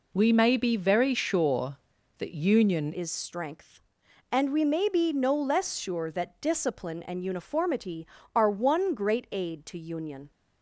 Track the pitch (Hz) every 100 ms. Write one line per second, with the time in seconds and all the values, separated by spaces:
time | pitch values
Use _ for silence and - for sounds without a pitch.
0 | _ 185 226 226 226 240 240 226 180 214
1 | 269 247 - 185 156 123 131 139 _ _
2 | _ _ - 156 175 220 214 170 147 165
3 | 170 - - 175 160 156 _ _ _ _
4 | _ _ _ 254 277 302 302 311 403 359
5 | 339 285 254 294 269 320 - - - 170
6 | 160 165 180 _ 294 330 277 - 170 165
7 | - 180 185 180 - 302 359 240 190 165
8 | 165 - - 233 214 202 254 330 392 220
9 | 202 233 - 202 175 160 - 175 165 165
10 | 156 135 143 _ _ _